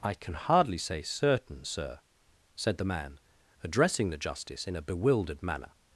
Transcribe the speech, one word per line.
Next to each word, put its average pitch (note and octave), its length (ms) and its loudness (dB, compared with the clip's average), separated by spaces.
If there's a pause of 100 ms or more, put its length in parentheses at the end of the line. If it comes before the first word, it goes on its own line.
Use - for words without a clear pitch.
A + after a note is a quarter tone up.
"I G#2 100 0
can - 200 -8
hardly C#3 440 4
say D#2+ 240 -4
certain, A2+ 600 0
sir," C#2 360 -6 (560)
said G#2 220 0
the F#2+ 80 -2
man, D2+ 340 -4 (440)
addressing G#2+ 460 4
the D#2 80 -4
justice - 500 -8
in F2+ 80 -4
a E2 60 -4
bewildered F#2 640 0
manner. D2 280 -6 (240)